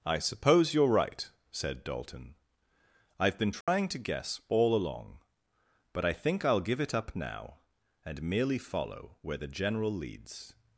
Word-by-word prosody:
"I -, -, +1 dB
suppose 155 Hz, +2 st, +5 dB
you're 140 Hz, -6 st, +6 dB
right," -, -, +1 dB, 0.2 s
said 65 Hz, -3 st, -5 dB
Dalton. 60 Hz, 0 st, -9 dB, 0.9 s
"I've 95 Hz, +1 st, +3 dB
been 105 Hz, -2 st, +1 dB
trying 185 Hz, -, 0 dB
to 120 Hz, -, -6 dB
guess -, -, -4 dB
all 115 Hz, +1 st, +4 dB
along, 100 Hz, -5 st, -2 dB, 0.7 s
but 90 Hz, 0 st, -3 dB
I 85 Hz, -, +3 dB
think 180 Hz, +6 st, -1 dB
I'll -, -, +4 dB
give 125 Hz, +5 st, -1 dB
it 145 Hz, -4 st, -2 dB
up 115 Hz, -1 st, -3 dB
now -, -, -8 dB, 0.5 s
and 80 Hz, -1 st, -9 dB
merely 125 Hz, +10 st, +1 dB
follow -, -, -7 dB
where -, -, -5 dB
the 75 Hz, -1 st, -8 dB
general 105 Hz, +7 st, -1 dB
leads." 90 Hz, +2 st, -10 dB
110 Hz, 155 wpm, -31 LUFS, 90-140 Hz, 0.9 s, you're